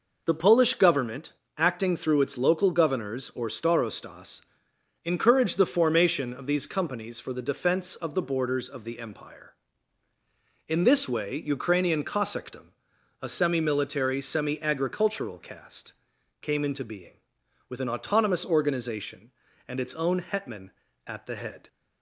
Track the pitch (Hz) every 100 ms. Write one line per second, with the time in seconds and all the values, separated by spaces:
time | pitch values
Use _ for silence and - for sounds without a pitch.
0 | _ _ - 160 190 240 247 - 185 143
1 | 120 123 - _ _ - 165 - 185 175
2 | - 151 135 123 135 165 196 160 156 127
3 | 104 120 - - 113 - 165 165 117 -
4 | 98 85 90 - _ _ _ _ _ _
5 | 170 175 226 262 220 - 185 175 160 160
6 | 175 - 123 127 135 147 - 190 170 120
7 | 110 120 - 127 123 135 175 185 175 -
8 | 160 151 135 131 127 131 117 135 110 117
9 | 113 - - - - _ _ _ _ _
10 | _ _ _ _ _ _ - 160 185 277
11 | - 117 101 139 147 139 - 175 180 156
12 | - 208 202 - - 80 82 _ _ _
13 | _ _ 131 - 175 170 156 143 139 147
14 | 131 135 135 160 147 151 156 143 131 -
15 | 214 - 113 90 - 85 - - - _
16 | _ _ _ _ - 147 147 135 117 104
17 | 87 _ _ _ _ _ _ 123 127 123
18 | - 214 214 180 - 160 147 131 120 107
19 | - 98 123 _ _ _ - 127 127 160
20 | 165 180 - 196 - 104 95 _ _ _
21 | - 110 - 110 117 - - _ _ _